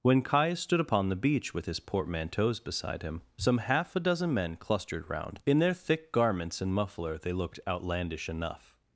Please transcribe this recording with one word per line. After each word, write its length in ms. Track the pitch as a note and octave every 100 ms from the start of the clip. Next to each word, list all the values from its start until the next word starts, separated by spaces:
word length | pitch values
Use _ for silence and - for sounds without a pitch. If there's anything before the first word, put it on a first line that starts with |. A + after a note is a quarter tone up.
When 200 | B2+ C3
Caius 360 | B2+ C#3+ E3 F3
stood 200 | - E3+
upon 300 | D#3+ G#2 F#2+
the 60 |
beach 380 | F#2 C3+ C#3 -
with 140 | F2+ F2
his 120 | E2
portmanteaus 800 | - G2 D#2+ E2+ D#2+ - A2 A2
beside 440 | - - - -
him, 180 | E2 D#2+ - -
some 220 | - B2
half 360 | A2 C#3 F3
a 40 | F#3
dozen 340 | F3 E3+ F3
men 220 | A#2+ E2+
clustered 520 | E2 - G#2 - E2 D#2+
round; 300 | D#2 - -
in 140 | - D3
their 160 | E3+
thick 360 | F3+ - D#3+ -
garments 480 | A#2+ A#2 F#2 E2+ -
and 140 | G2
muffler 460 | G2 G2+ - E2 D#2+
they 140 | F2+
looked 260 | F2+ F2 - -
outlandish 600 | F2+ F2+ F2 F2 D#2+ -
enough. 500 | E2 E2 - - _ _